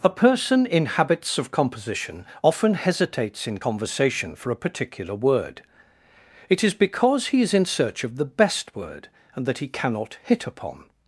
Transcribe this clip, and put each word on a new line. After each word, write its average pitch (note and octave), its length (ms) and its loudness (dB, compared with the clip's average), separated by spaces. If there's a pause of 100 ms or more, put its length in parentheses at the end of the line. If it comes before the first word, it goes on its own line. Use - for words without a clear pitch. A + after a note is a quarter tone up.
A F#3 60 6
person B3+ 560 4
in E3 220 2
habits - 500 0
of C#3 140 -6
composition A2+ 720 -4 (160)
often G#3 320 4
hesitates E3+ 720 -2
in G#2 140 -4
conversation G#2+ 800 -2
for - 140 -8
a A#2 60 -2
particular - 560 -8
word: G#2 500 0 (840)
it F#3 140 2
is G3+ 100 2
because A#3+ 540 2
he C4 140 2
is A3 120 2
in F#3+ 120 4
search - 400 -2
of A#2 100 -8
the C#3+ 100 -2
best - 520 0
word, D2+ 320 -12 (260)
and C3 100 -6
that C3 140 -4
he C#3+ 80 -8
cannot A2 560 -4
hit - 240 0
upon. - 380 -12 (220)